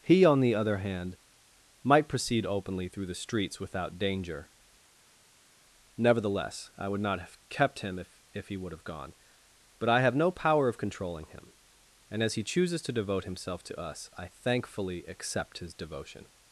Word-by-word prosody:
He, 180 Hz, +2 st, +9 dB
on 145 Hz, -5 st, +9 dB
the 120 Hz, -4 st, +5 dB
other 105 Hz, -1 st, +1 dB
hand, 90 Hz, -2 st, -5 dB, 0.7 s
might 145 Hz, +3 st, +7 dB
proceed 120 Hz, -4 st, 0 dB
openly 95 Hz, -2 st, -3 dB
through 95 Hz, +1 st, -7 dB
the 90 Hz, -1 st, -7 dB
streets 105 Hz, -6 st, -2 dB
without 90 Hz, -, -6 dB
danger; 95 Hz, -4 st, -3 dB, 1.5 s
nevertheless, 115 Hz, -4 st, +2 dB
I 100 Hz, -, -5 dB
would 100 Hz, +1 st, -2 dB
not 100 Hz, -3 st, 0 dB
have 85 Hz, -, -15 dB
kept -, -, +2 dB
him 95 Hz, -3 st, -6 dB
if 90 Hz, -, -14 dB, 0.2 s
if -, -, -9 dB
he 100 Hz, -, -6 dB
would 90 Hz, -2 st, -8 dB
have 80 Hz, -, -14 dB
gone; -, -, -11 dB, 0.7 s
but 115 Hz, -, +2 dB
I 120 Hz, +1 st, +8 dB
have 130 Hz, 0 st, +5 dB
no 165 Hz, +5 st, +5 dB
power 155 Hz, -6 st, +4 dB
of 120 Hz, -2 st, 0 dB
controlling 90 Hz, -6 st, -6 dB
him, -, -, -20 dB, 0.6 s
and 105 Hz, -, -2 dB
as 110 Hz, -1 st, +1 dB
he 110 Hz, -, -2 dB
chooses 175 Hz, -, +1 dB
to 135 Hz, -, -3 dB
devote 100 Hz, -5 st, -1 dB
himself 90 Hz, -2 st, -7 dB
to -, -, -11 dB
us -, -, -8 dB
I -, -, -10 dB
thankfully 105 Hz, -7 st, -3 dB
accept -, -, -5 dB
his 85 Hz, -1 st, -12 dB
devotion. 80 Hz, -7 st, -12 dB
100 Hz, 175 wpm, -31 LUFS, 95-120 Hz, 1.5 s, He